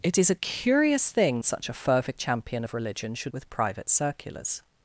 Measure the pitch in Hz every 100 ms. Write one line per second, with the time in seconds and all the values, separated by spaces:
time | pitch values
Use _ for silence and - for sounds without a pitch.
0 | 175 185 185 185 - - 247 277 302 285
1 | - - 175 120 - - - - - 127
2 | 127 - - 120 - 120 117 117 113 98
3 | 110 117 139 131 - - 110 95 - -
4 | 147 - - - - - _ _